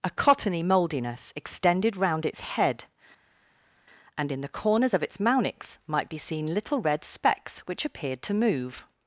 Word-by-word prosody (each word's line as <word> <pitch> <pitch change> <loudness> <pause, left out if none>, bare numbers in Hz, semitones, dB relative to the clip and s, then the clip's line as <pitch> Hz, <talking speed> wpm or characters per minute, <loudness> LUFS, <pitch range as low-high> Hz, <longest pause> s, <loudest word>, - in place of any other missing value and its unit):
A - - 0
cottony 205 - +3
mouldiness 160 -10 +1
extended 185 +7 +2
round 170 -4 +1
its - - -3
head; - - 0 1.3
and 145 -1 -2
in 135 0 -4
the 140 - -6
corners 220 - +2
of 180 - +2
its 175 - -4
mounix 240 +5 +1
might 150 -2 -1
be 160 - -8
seen 155 +1 -3
little 245 +7 -1
red 150 -4 0
specks - - +1
which - - -3
appeared 135 - -6
to 205 - -1
move. 160 - -1
175 Hz, 160 wpm, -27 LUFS, 150-215 Hz, 1.3 s, cottony